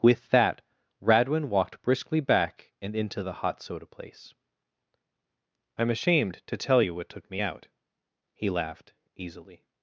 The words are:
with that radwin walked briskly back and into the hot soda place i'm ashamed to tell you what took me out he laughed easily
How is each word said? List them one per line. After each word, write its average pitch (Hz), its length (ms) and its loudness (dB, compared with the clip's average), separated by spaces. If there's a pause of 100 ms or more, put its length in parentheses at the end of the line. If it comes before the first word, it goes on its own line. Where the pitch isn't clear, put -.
with 117 300 4
that 117 300 2 (420)
radwin 123 460 2
walked 98 340 -2
briskly 143 380 0
back 98 600 0
and 107 140 -8
into 107 300 -4
the 90 140 -8
hot 90 220 -4
soda 82 260 -12
place - 460 -18 (1400)
i'm 117 140 0
ashamed 120 560 0
to 117 100 -6
tell 127 240 2
you 95 160 0
what 85 140 -8
took - 220 -18
me 95 120 -6
out 95 280 -6 (640)
he 101 160 -4
laughed 82 440 -6 (200)
easily 87 520 -16 (160)